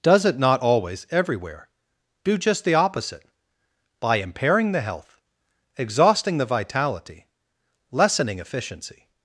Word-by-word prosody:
Does 195 +5 +6
it 195 -8 +1
not 130 0 +3
always 110 -7 0
everywhere 170 - -3 0.5
do 200 +2 +1
just 205 +1 0
the 175 - +2
opposite 190 +5 0 0.7
by 115 -1 +1
impairing 145 - 0
the 175 - -1
health, - - -10 0.6
exhausting 165 - +3
the 135 - 0
vitality, 130 +3 -4 0.6
lessening 100 -3 +2
efficiency? 85 -1 -10
140 Hz, 115 wpm, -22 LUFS, 115-190 Hz, 0.7 s, Does